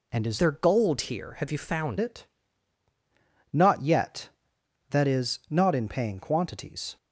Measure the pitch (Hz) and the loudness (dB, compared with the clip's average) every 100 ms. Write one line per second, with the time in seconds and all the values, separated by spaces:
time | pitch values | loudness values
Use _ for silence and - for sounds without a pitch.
0 | _ 120 110 107 170 143 165 208 214 131 | _ -4 -2 2 0 4 4 4 2 0
1 | - 107 - - 143 147 - 160 156 - | -4 -8 -10 -8 -6 -6 -4 -4 -2 -2
2 | 240 - - _ _ _ _ _ _ _ | -4 -8 -20 _ _ _ _ _ _ _
3 | _ _ _ _ _ 143 196 123 139 156 | _ _ _ _ _ 4 4 4 2 2
4 | - - - _ _ _ _ _ _ 143 | 2 -8 -18 _ _ _ _ _ _ 0
5 | 139 131 123 - _ 156 190 139 107 - | 2 0 -2 -8 _ 2 2 2 -2 -2
6 | 113 95 - 156 180 98 98 - - - | -4 -6 -2 -2 -2 -6 -14 -12 -14 -14
7 | _ | _